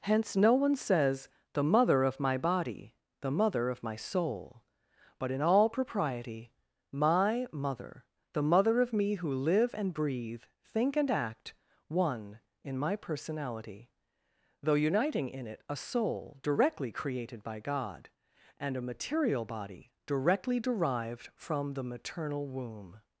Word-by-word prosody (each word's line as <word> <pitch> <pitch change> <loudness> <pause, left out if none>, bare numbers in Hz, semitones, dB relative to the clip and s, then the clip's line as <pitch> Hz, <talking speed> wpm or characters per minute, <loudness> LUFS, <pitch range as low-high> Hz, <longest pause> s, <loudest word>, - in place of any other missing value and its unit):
Hence 215 +1 +1
no 215 +5 +8
one 280 +2 +4
says: 140 - +2 0.2
"The 145 - +1
mother 165 - +6
of 135 0 +1
my 135 -2 +2
body," 130 - -2 0.3
"the 135 - -2
mother 145 - +2
of 125 -1 -6
my 110 -2 -4
soul;" 120 - -4 0.6
but 130 - -2
in 135 +2 -1
all 200 +7 +7
propriety 125 - -3 0.4
"my 185 - +3
mother," 140 -4 -6 0.3
the 150 - 0
mother 195 +10 +5
of 245 -1 0
me 205 -1 +2
who 160 -5 -2
live 170 - +3
and 195 -4 -2
breathe, 125 -7 -3 0.2
think 250 +5 0
and 290 -3 +2
act, 115 - -3 0.3
one 125 - -1 0.2
in 135 -2 -5
my 150 +8 0
personality, 125 - -7 0.7
though 150 0 +3
uniting 210 - +1
in 130 -1 -9
it 110 -1 -11
a 145 - -3
soul 215 - -3
directly 145 - +2
created 125 -4 -5
by 110 -1 -7
God, 125 - -5 0.5
and 140 -2 -3
a 125 -1 -4
material 230 - 0
body 105 0 -10 0.2
directly 180 - +2
derived 130 - -2
from 145 -3 -4
the 135 - -4
maternal 145 +4 -5
womb. 110 -7 -9
145 Hz, 140 wpm, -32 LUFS, 120-195 Hz, 0.7 s, no